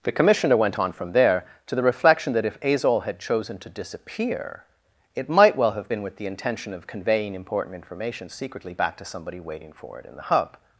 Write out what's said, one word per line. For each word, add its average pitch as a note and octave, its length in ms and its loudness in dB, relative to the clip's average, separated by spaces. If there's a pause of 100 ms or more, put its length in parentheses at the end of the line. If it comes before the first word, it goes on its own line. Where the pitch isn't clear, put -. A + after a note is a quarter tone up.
The B2 80 0
Commissioner D#3+ 460 4
went G#2+ 220 2
on F#2 160 0
from F2 180 -8
there G#2 320 4 (220)
to C3+ 100 -4
the B2+ 60 0
reflection D3+ 500 4
that A2+ 140 0
if G#2 140 -4
Azol C3+ 440 2
had F#2+ 140 -6
chosen A2 400 -2
to - 120 -16
disappear, - 920 -8 (500)
it C3+ 140 -6
might F#3+ 280 8
well A2+ 160 4
have G2+ 180 -8
been G#2+ 160 -2
with G2 140 -8
the G2+ 100 -8
intention G#2 440 -6
of F2 140 -10
conveying G#2 480 -2
important F#2 420 -4
information F2+ 540 -10
secretly F#2+ 460 -10
back F2 220 -2
to F#2+ 80 -16
somebody F2 340 -10
waiting D#2+ 340 -12
for G#1+ 260 -16
it - 60 -18
in - 100 -18
the - 140 -14
Hub. C3 300 0 (220)